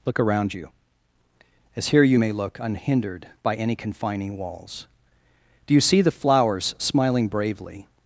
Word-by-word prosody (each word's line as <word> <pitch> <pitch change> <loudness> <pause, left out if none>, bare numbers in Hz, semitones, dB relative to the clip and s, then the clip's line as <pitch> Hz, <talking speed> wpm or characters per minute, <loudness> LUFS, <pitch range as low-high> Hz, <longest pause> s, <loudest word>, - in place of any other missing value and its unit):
Look 125 - -3
around 105 -4 0
you, 90 -5 -13 1.1
as - - -2
here 150 -1 +6
you 130 -3 +5
may 110 -2 +2
look, 100 -2 -7
unhindered 110 -3 -4 0.2
by 105 - -1
any 110 +1 -3
confining 100 -2 -7
walls. 90 -2 -12 0.8
Do 145 - +1
you 145 - +8
see 185 +8 +6
the 165 -4 +3
flowers 120 - +1
smiling 125 -5 +1
bravely? 100 -2 -6
110 Hz, 150 wpm, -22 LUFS, 100-130 Hz, 1.1 s, you